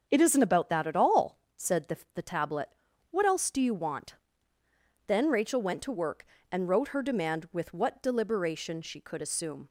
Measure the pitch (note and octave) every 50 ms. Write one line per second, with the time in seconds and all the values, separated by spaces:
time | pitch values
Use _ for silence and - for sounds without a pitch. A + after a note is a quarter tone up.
0 | _ _ - C#4+ E4+ D#4+ - C#4 B3 E3+ F#3 F3 D#3+ _ E3+ D#3+ D#3 D#3+ D3+ F3
1 | A#3 F4+ G#4+ F#4+ - - _ _ _ _ _ - - - F#3 E3 D3 - D#3+ -
2 | - _ _ F3 - - F3 D#3+ D3+ C#3+ D#3 D3 - _ _ _ _ _ _ _
3 | _ _ - F#4 G#4 G4 F#4+ F4+ - - - C4+ C4 B3 A3 E3+ D#3+ D#3 C#3+ B2
4 | - - - _ _ _ _ _ _ _ _ _ _ _ _ _ _ _ _ _
5 | _ - F#3+ G#3 C#4 D#4+ C4+ G#3 A3 - - B3+ G#3 F#3 E3+ D3+ - C#4 B3 E3+
6 | E3+ D3 - _ - _ _ _ _ _ - F#3 F#3 F3 F#3 A3 C#4+ - - C#4+
7 | B3+ C#4 C4 G3+ D#3+ D#3+ D#3+ D#3+ E3 - - F3 E3 - - E3+ G#3+ - - _
8 | - C4 B3 A#3 G#3+ G3 A3+ G3+ F3 E3 D#3+ - - - E3 D#3+ D#3+ - - D3
9 | _ - - D#3 D3+ - - - E3+ D#3+ C#3+ C#3 C#3+ -